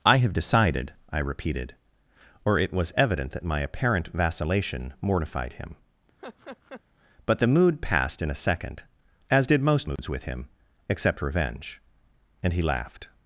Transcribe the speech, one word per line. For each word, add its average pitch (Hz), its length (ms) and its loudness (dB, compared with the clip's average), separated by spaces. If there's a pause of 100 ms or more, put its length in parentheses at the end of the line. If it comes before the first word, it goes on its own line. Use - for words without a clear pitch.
"I 123 120 8
have 120 160 4
decided," 80 600 2 (180)
I 78 80 -2
repeated; 69 560 -4 (680)
or 104 140 2
it 90 160 0
was 90 240 0
evident 82 360 0
that - 100 -8
my 78 160 -2
apparent 85 480 -2
vacillation 82 920 -2
mortified 80 520 -2
him. - 220 -14 (1500)
But 113 120 2
the 117 100 2
mood 165 340 4
passed - 400 0
in 78 80 0
a 71 60 -2
second, - 460 -2 (480)
as 135 160 4
did 143 160 4
most 139 300 2
moods 69 220 -4
with 67 140 -4
him, 62 260 -8 (400)
except - 320 0
revenge, 71 600 -4 (640)
and 90 100 2
he 87 80 0
laughed. 69 480 -2 (160)